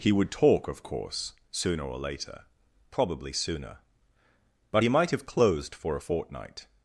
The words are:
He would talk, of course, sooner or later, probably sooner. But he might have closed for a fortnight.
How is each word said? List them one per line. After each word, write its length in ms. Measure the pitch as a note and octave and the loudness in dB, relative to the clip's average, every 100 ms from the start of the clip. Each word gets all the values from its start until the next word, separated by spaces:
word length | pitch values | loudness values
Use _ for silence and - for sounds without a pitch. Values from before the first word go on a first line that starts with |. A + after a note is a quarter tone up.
He 100 | G#2 | 4
would 200 | G2+ F#2 | 4 2
talk, 360 | - D3+ F2 - | 4 6 6 0
of 140 | C#2 | -10
course, 520 | - B1+ G1+ - - _ _ | -8 -8 -6 -10 -12 _ _
sooner 320 | - F#2 E2 | -4 -2 -2
or 160 | C#2 B1+ | -4 -6
later, 460 | C#2+ C#2+ - - _ _ _ _ _ | -8 -8 -12 -14 _ _ _ _ _
probably 420 | - A2+ D2 C#2 | -2 0 -2 -6
sooner. 500 | - - D#2+ A#1+ - _ _ _ _ _ _ _ _ _ | -6 -4 -6 -8 -16 _ _ _ _ _ _ _ _ _
But 120 | G#2+ | 2
he 80 | A#2 | 4
might 220 | C#3 E3+ | 4 2
have 160 | C3 - | -2 -2
closed 480 | - A2+ D#2 D2 | 4 4 4 -4
for 220 | - E2 C#2+ | -6 -4 -4
a 40 | |
fortnight. 680 | - E2 - C2 G1+ - - _ | -2 -2 -2 -12 -12 -16 -20 _